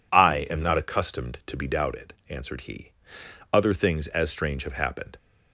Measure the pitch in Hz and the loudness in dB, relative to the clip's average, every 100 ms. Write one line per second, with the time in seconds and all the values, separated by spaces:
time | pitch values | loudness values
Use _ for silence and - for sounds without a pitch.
0 | _ 92 90 73 73 78 85 78 - 101 | _ 6 6 4 -2 -2 0 0 0 -2
1 | 95 - 60 - - - 67 78 71 - | -2 -6 -8 -12 -10 -6 -4 -2 -2 -4
2 | - - _ 73 64 67 - - - _ | -14 -20 _ -10 -8 -10 -10 -14 -16 _
3 | - - - - - 104 104 95 95 80 | -20 -18 -18 -20 2 4 4 4 2 2
4 | 73 85 82 - 76 67 73 - 67 - | -2 0 0 0 -2 -2 -6 -4 -4 -4
5 | - - _ _ _ | -14 -16 _ _ _